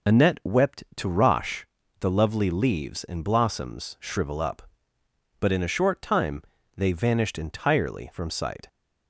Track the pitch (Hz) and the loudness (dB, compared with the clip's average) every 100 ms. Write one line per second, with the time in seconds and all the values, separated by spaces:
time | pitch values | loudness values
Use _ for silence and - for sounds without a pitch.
0 | 104 113 160 - - 117 135 - - - | 6 6 6 2 0 2 2 -2 -18 -8
1 | 98 87 123 65 - - - _ _ _ | -2 4 4 4 -2 -12 -14 _ _ _
2 | 95 95 107 107 98 85 127 85 65 - | 0 2 2 2 0 2 0 0 -4 -10
3 | - 85 78 113 117 - 64 57 - - | -8 -6 0 2 2 -2 -10 -10 -14 -14
4 | - - 73 73 80 - - _ _ _ | -6 -4 -2 -2 -4 -6 -18 _ _ _
5 | _ _ _ _ 101 92 85 - 190 180 | _ _ _ _ 0 0 0 0 0 0
6 | - 196 80 71 - _ _ - 95 85 | -2 0 0 -4 -12 _ _ -2 0 2
7 | 120 117 110 - 78 - 143 151 73 50 | 0 2 0 -4 -8 -4 0 2 0 -6
8 | 60 - 85 - 60 - - _ _ _ | -12 -8 -8 -4 -8 -8 -18 _ _ _